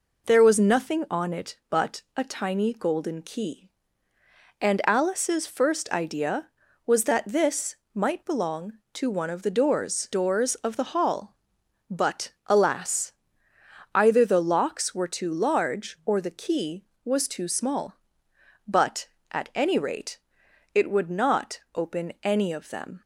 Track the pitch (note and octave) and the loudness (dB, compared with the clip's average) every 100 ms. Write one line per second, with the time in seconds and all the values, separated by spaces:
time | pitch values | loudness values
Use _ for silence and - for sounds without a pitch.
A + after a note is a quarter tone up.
0 | _ _ - A3+ A3+ G#3+ G3+ B3 - D#4+ | _ _ 2 8 8 8 4 4 0 -4
1 | D#4 F3 F3 E3+ F#3 - _ D#3+ - - | -2 -4 -4 -6 -10 -18 _ 0 0 -6
2 | _ - B3+ - F#3+ F#3+ A3 A3+ E3+ D#3+ | _ -8 -6 -6 -4 0 -2 0 -2 -2
3 | D#3+ E3 E3 - F#3+ - _ _ _ _ | -4 -8 -10 -6 -6 -8 _ _ _ _
4 | _ _ _ _ _ _ G#3 G3 - A3+ | _ _ _ _ _ _ 0 2 2 2
5 | E4 F#4+ - E4 - - C4+ D#4 - F3 | 0 -2 -2 -2 -4 0 0 0 -4 -4
6 | D#3+ D3+ D3 A3+ - _ _ _ - A#3 | -4 -4 -2 -4 -8 _ _ _ 0 2
7 | B3 A#3 G3+ C#4 D4+ C#4+ - - _ G#3 | 2 -2 0 0 0 0 -8 -12 _ -2
8 | G#3+ F4+ - C#4 E3+ D#3+ F3+ A3 _ - | -2 -2 -4 -2 -2 -4 -10 -16 _ -4
9 | C4 F#3 D#3+ F3 G3+ F#3+ D4 F#3 F#2+ - | -4 -2 -4 -4 -2 2 2 2 0 -6
10 | - F#3+ F#3 G3 B3+ - A#3 A3 C4 E4 | -4 -2 0 0 0 -2 -4 -4 -4 0
11 | D4 - G#3 _ _ _ _ _ _ F3 | 0 -2 -8 _ _ _ _ _ _ -2
12 | E3 - - _ - G#3 F3+ B2+ F3 - | -2 -2 -14 _ 2 4 4 0 -4 -6
13 | - _ _ _ _ _ _ - - - | -6 _ _ _ _ _ _ -20 -4 4
14 | G#3+ A3+ A3 F#3 E3+ E3+ C#4 - - F#3 | 6 6 4 4 4 2 0 -4 -6 -4
15 | F3 - F3 D#3+ A#3+ D4+ D#3 E3+ - - | -6 -4 -6 -2 0 0 0 -4 -10 -8
16 | - G3+ F3+ - - D#4+ D#3+ F3 _ _ | -2 -2 -4 -8 -4 -4 -4 -8 _ _
17 | A#3+ C4+ - - F3 - B3 C4 - _ | -2 -2 -2 -6 -6 -4 -2 -4 -8 _
18 | _ _ _ _ _ _ - F#3 C#3+ - | _ _ _ _ _ _ 0 2 2 -2
19 | - _ _ D#3 - - D#4 C#4 C#3 E2+ | -14 _ _ -8 -6 -2 0 2 0 -6
20 | - - _ _ _ _ _ G#3 - G3 | -10 -16 _ _ _ _ _ 0 2 0
21 | E3+ F3+ C4+ G#3+ - - _ - E3 F3 | 0 0 2 2 -2 -16 _ -6 -4 -6
22 | E3+ - G3+ G#3 F#3+ D#3 - F2+ - F#3 | -8 -6 0 0 0 -4 -8 -10 -10 -14